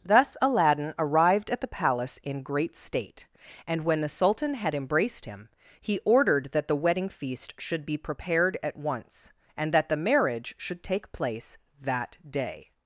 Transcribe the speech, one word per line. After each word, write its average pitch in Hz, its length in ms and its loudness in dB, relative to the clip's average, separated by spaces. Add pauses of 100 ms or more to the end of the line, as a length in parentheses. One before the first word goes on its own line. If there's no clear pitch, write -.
Thus 233 380 6
Aladdin 160 560 4
arrived 165 540 4
at 240 100 -4
the - 60 -6
palace 127 560 0
in 139 180 -6
great 143 340 -2
state, - 520 -6 (400)
and 165 180 -2
when 160 160 2
the 151 80 -2
Sultan 220 460 2
had 208 180 -2
embraced 151 520 -2
him, 104 240 -14 (300)
he 208 260 -2
ordered 202 480 4
that 151 140 0
the 151 80 2
wedding 170 340 0
feast - 500 -6
should 156 260 -4
be 151 120 -2
prepared 175 680 0
at 151 140 -4
once, 143 540 -4 (240)
and 156 180 -2
that 156 160 4
the 156 80 2
marriage 156 600 0
should - 240 -8
take - 300 -4
place 120 460 -4 (220)
that 127 380 -4 (100)
day. 120 440 -6 (140)